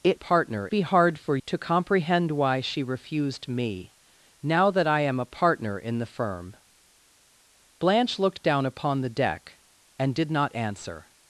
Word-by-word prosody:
"It 185 +1 +3
partner 130 - 0
be 210 - +1
hard 175 -3 +4
for 145 -1 -2
to 180 - -2
comprehend 175 -1 +2
why 135 -3 +1
she 140 +3 -3
refused 140 +2 -5
me, 115 -7 -5 0.5
now 170 +6 +4
that 185 -4 +2
I 150 -1 +3
am 135 -3 0
a 125 - -3
partner 115 - 0
in 115 +3 -5
the 120 - -3
firm." 100 -6 -7 1.2
Blanche 210 +5 +3
looked 195 -1 0
down 145 -5 +3
upon 135 +1 -2
the 130 - -3
deck, 115 - -3 0.4
and 135 0 0
did 165 +1 -1
not 145 -4 0
answer. 105 -6 -7
145 Hz, 160 wpm, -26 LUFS, 125-175 Hz, 1.2 s, hard